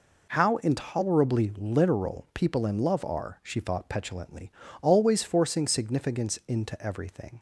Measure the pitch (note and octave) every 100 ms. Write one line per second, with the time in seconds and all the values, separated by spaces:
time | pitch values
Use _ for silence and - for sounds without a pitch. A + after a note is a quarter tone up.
0 | _ _ _ D3+ F#3+ A#3 E3+ D#3+ - E3+
1 | F#3+ E3 C3+ B2 G#2 G2+ G#2 B2 F3+ A2+
2 | F#2 F2 - - E3+ C#3 A2+ G2+ C#3+ F#3
3 | D#3 D2+ - - - A#2+ - F2+ - G#2+
4 | - F#2 F2 E2 F2+ - - - D3 F#3+
5 | A3 A3 - G#3 D#3 E3 D3 - A2 C3+
6 | - B2 A2+ - - A#2 A2 - A2 F#2
7 | F#2+ - - A2+